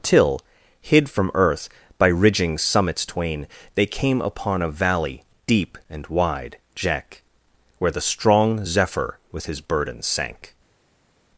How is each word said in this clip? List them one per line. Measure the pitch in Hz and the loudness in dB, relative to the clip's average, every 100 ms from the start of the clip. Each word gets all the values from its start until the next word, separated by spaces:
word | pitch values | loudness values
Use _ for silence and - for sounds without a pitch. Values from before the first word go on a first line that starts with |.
Till, | - 165 78 67 _ _ _ _ | 4 4 4 -2 _ _ _ _
hid | - - 143 | 2 2 4
from | - 92 | -2 0
earth | - 90 71 - - _ _ | 2 2 0 -8 -20 _ _
by | 92 | 2
ridging | 87 104 98 85 78 | 6 4 4 -2 -2
summits | - 107 90 - | 0 0 0 -4
twain, | - - 85 78 71 - - | -6 -4 -4 -6 -10 -16 -6
They | - | -2
came | 104 - 135 131 | -2 0 -2 0
upon | 101 - 107 95 | -2 -6 -4 -2
a | 85 | -2
valley | 76 92 90 76 67 _ _ - | -2 0 0 -2 -8 _ _ 0
deep | 113 85 - _ | 2 2 -8 _
and | 78 71 | -14 -4
wide | 82 87 69 62 - _ | 0 0 -2 -10 -18 _
jack | - 95 78 - - _ _ _ _ _ _ | -6 -4 -4 -6 -20 _ _ _ _ _ _
Where | 90 | -2
the | 80 | -2
strong | - - 113 104 110 110 | -4 0 4 4 4 0
Zephyr | 90 90 92 - 62 - _ | 0 0 0 -2 -6 -10 _
with | 80 - | -12 -8
his | 73 | -10
burden | - 78 69 58 | -4 -2 -2 -6
sank. | - - 62 - - _ _ _ _ _ _ _ _ | -6 -4 -6 -10 -20 _ _ _ _ _ _ _ _